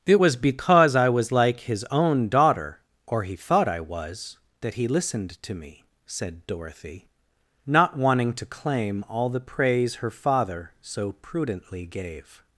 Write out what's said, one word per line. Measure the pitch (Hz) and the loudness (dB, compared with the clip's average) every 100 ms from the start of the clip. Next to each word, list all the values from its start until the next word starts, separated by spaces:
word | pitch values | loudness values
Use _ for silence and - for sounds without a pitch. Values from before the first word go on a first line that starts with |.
"It | - 202 | 4 6
was | 180 123 | 6 4
because | 135 131 - 175 160 | 0 0 4 6 8
I | 127 127 | 6 4
was | 120 113 | 2 2
like | 123 120 120 | 4 2 2
his | - 104 120 | -4 -6 -2
own | 139 165 139 110 | 0 2 2 2
daughter | 127 151 127 76 - _ _ | 4 4 2 -6 -12 _ _
or | - 113 | -6 -4
he | 95 | -4
thought | 92 - 185 147 | -10 0 2 2
I | 85 | -4
was, | 80 85 78 98 - - _ _ | -6 -8 -8 -12 -14 -18 _ _
that | 117 | -8
he | 117 120 | -4 -2
listened | 151 175 117 92 - | 0 -2 -6 -6 -10
to | - | -12
me," | 92 73 - _ _ - | -12 -12 -20 _ _ -14
said | - 92 82 - | -10 -8 -10 -10
Dorothy, | 87 80 - 80 85 _ _ _ _ _ _ - | -8 -10 -14 -16 -16 _ _ _ _ _ _ 2
not | 151 175 139 | 4 4 2
wanting | 131 127 120 | 2 2 0
to | 117 | -4
claim | - - 156 131 104 101 - | -12 -8 -4 -2 -2 -4 -6
all | 113 123 | -4 -4
the | 127 | -4
praise | 127 - 131 123 123 | -8 0 2 2 0
her | - 117 | -4 -8
father | - 143 135 101 87 87 _ | -4 0 0 0 -6 -12 _
so | - - 101 | -12 -6 -6
prudently | - - 170 143 92 _ 92 | -8 -8 -6 -4 -6 _ -12
gave. | 87 95 90 80 - - _ | -10 -10 -10 -12 -18 -20 _